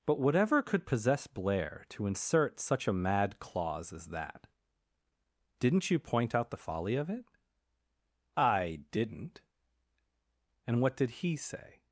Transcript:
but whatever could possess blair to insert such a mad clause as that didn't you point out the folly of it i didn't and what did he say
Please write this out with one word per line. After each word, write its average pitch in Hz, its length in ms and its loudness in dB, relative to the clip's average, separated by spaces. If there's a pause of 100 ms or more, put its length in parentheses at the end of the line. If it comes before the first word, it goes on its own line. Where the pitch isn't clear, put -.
but 151 140 2
whatever 196 420 4
could - 280 -2
possess 123 400 2
blair 92 640 -2
to 104 160 -4
insert 135 540 0
such - 280 -2
a 110 40 2
mad 95 480 0
clause 82 520 -6
as 82 160 -14
that 80 400 -10 (1120)
didn't 160 300 2
you 170 80 2
point 117 360 0
out 117 160 0
the - 60 -8
folly 87 400 -4
of 147 140 -4
it 233 160 -8 (1080)
i 92 560 2
didn't - 500 -4 (1200)
and 120 140 2
what 131 160 2
did 127 140 2
he 165 260 -4
say - 560 -14